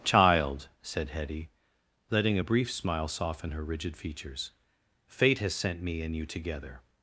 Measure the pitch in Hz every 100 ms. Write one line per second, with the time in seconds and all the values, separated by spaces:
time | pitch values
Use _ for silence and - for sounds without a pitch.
0 | - 107 92 85 71 69 - _ - -
1 | 73 78 73 78 80 _ _ _ _ _
2 | _ 107 107 101 85 117 123 - 92 80
3 | 80 - 85 78 85 76 78 80 90 78
4 | 85 76 69 67 - _ _ _ _ _
5 | _ - 131 127 98 - 98 85 87 82
6 | 80 80 78 - 85 76 69 62 _ _